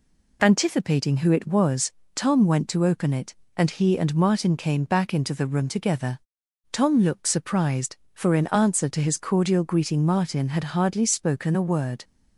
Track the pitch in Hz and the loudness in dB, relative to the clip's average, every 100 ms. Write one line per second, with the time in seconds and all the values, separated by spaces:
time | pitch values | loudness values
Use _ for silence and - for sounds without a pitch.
0 | _ _ _ _ 202 202 339 254 - 151 | _ _ _ _ 4 4 2 -2 0 0
1 | 147 139 165 165 156 196 170 131 - _ | 2 0 2 2 2 0 2 0 -4 _
2 | - - 254 285 190 156 151 175 175 175 | -16 -4 0 4 4 2 0 0 0 0
3 | 147 131 - - - - 170 - 190 185 | -2 -2 -6 -18 -14 -2 -2 2 0 2
4 | 160 151 185 208 190 160 156 143 139 185 | 0 2 2 2 0 -2 -2 -2 0 -2
5 | 185 165 135 143 135 143 135 208 208 147 | 0 -2 -2 -4 -2 -2 -2 -2 -2 -2
6 | 127 127 _ _ _ _ _ - 285 285 | -4 -8 _ _ _ _ _ -2 2 4
7 | 180 - - - - 196 156 131 127 - | 2 0 -4 -4 -2 -2 0 -2 -6 -12
8 | _ - 185 160 160 208 214 - 147 - | _ -4 0 2 2 2 2 0 -4 -2
9 | 151 - - 190 180 185 165 170 156 151 | -2 -4 -2 0 2 0 0 -2 0 0
10 | 156 190 180 143 135 160 156 165 190 196 | 2 0 -2 -4 -2 -4 -4 -2 -2 0
11 | 220 - 175 135 160 180 175 170 131 123 | -2 -2 -2 -2 -2 -2 0 -2 -4 -8
12 | - _ _ | -14 _ _